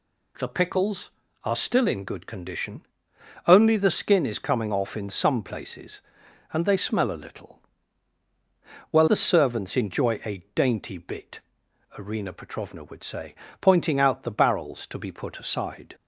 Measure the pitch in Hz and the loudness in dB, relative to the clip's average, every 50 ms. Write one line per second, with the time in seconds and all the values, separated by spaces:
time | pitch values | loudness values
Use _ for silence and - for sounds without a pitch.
0 | _ _ _ _ _ _ _ - 139 120 - - 180 175 - 185 190 214 202 - | _ _ _ _ _ _ _ -6 -6 -6 0 0 -2 0 2 0 0 0 -2 -6
1 | - - _ _ _ _ _ _ - 110 113 - - - - 254 254 190 123 95 | -10 -16 _ _ _ _ _ _ -4 -4 -2 -2 -2 2 2 2 4 2 0 -2
2 | 98 - 107 90 - - 113 95 87 92 90 - - - - - _ _ _ _ | -4 -6 -6 -6 -6 -10 -10 -8 -8 -8 -6 -6 -6 -8 -8 -14 _ _ _ _
3 | _ _ _ _ - - - - _ - 175 208 220 220 226 202 190 190 - - | _ _ _ _ -20 -20 -20 -4 _ 8 8 8 8 6 2 2 2 0 0 0
4 | - - 202 190 156 117 104 - - - 135 113 113 107 104 98 98 - - 113 | 2 2 2 2 2 0 -4 -4 0 0 0 0 2 0 0 0 -2 -2 -4 -6
5 | 101 101 - - - 160 135 117 98 - - 78 71 - - - 76 - - - | -6 -4 -4 0 2 2 2 0 -4 -6 -10 -10 -10 -12 -14 -16 -16 -16 -18 -20
6 | _ _ _ _ - - - _ _ _ - 160 170 202 196 185 - - 226 190 | _ _ _ _ -20 -20 -20 _ _ _ -4 -2 2 2 0 0 0 0 2 2
7 | 143 104 87 78 80 - - - - - - _ _ _ _ _ _ _ _ _ | 2 0 0 -6 -8 -14 -16 -18 -20 -20 -20 _ _ _ _ _ _ _ _ _
8 | _ _ _ _ _ _ _ _ _ _ _ _ _ - - - - _ - 156 | _ _ _ _ _ _ _ _ _ _ _ _ _ -20 -20 -20 -12 _ 4 4
9 | 160 160 214 - - - - 170 143 127 117 113 98 90 - 135 113 95 - - | 4 6 4 2 2 4 4 4 4 4 2 -2 -4 0 0 0 0 0 0 0
10 | 131 120 113 104 - 110 101 92 - _ _ - 143 127 117 101 - - 101 85 | 2 2 0 -2 -4 -6 -6 -6 -10 _ _ 2 2 2 2 0 -2 -8 -12 -12
11 | - - 107 - - _ - - _ _ _ _ _ _ _ _ _ _ - - | -8 -8 -10 -10 -10 _ -20 -20 _ _ _ _ _ _ _ _ _ _ -14 -12
12 | 98 101 110 110 101 95 90 - 101 - - 113 104 90 - 82 76 - 82 80 | -8 -6 -4 -4 -4 -6 -8 -10 -14 -8 -6 -8 -6 -6 -8 -14 -12 -14 -14 -12
13 | - - - 85 80 78 - - - - - _ - 190 185 175 - - 143 139 | -10 -8 -8 -8 -8 -10 -14 -18 -20 -20 -18 _ 4 4 6 6 2 0 2 4
14 | 139 135 127 - - - 107 - 143 127 110 90 76 73 71 - - _ - 98 | 4 2 2 0 -6 -6 2 2 4 4 4 0 -4 -8 -10 -12 -12 _ -10 -8
15 | 95 95 87 - - 92 - - - - - 127 107 87 - - - _ - _ | -8 -8 -8 -8 -10 -10 -10 -10 -8 -6 -4 -4 -4 -4 -6 -10 -18 _ -20 _
16 | _ | _